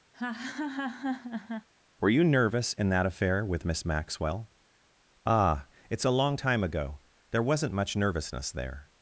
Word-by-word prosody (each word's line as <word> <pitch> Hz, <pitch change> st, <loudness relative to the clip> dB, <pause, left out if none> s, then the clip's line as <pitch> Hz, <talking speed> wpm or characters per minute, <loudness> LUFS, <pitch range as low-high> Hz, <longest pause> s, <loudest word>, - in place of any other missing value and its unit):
Were -, -, +5 dB
you 170 Hz, -, +6 dB
nervous 120 Hz, -6 st, +4 dB
in 100 Hz, -2 st, 0 dB
that 90 Hz, 0 st, +4 dB
affair 95 Hz, +2 st, +1 dB
with 90 Hz, -4 st, -3 dB
Miss 80 Hz, -1 st, -1 dB
Maxwell?" 80 Hz, +5 st, -3 dB, 0.8 s
"Ah; 95 Hz, -11 st, +4 dB, 0.2 s
it's -, -, -2 dB
a 130 Hz, 0 st, +4 dB
long 140 Hz, +1 st, +3 dB
time 130 Hz, -5 st, +2 dB
ago. 75 Hz, -5 st, -3 dB, 0.3 s
There 115 Hz, -, +3 dB
wasn't 145 Hz, -5 st, +1 dB
much 100 Hz, +1 st, -1 dB
nervousness 100 Hz, -6 st, -1 dB
there." 70 Hz, +3 st, -9 dB
100 Hz, 135 wpm, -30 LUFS, 80-115 Hz, 0.8 s, you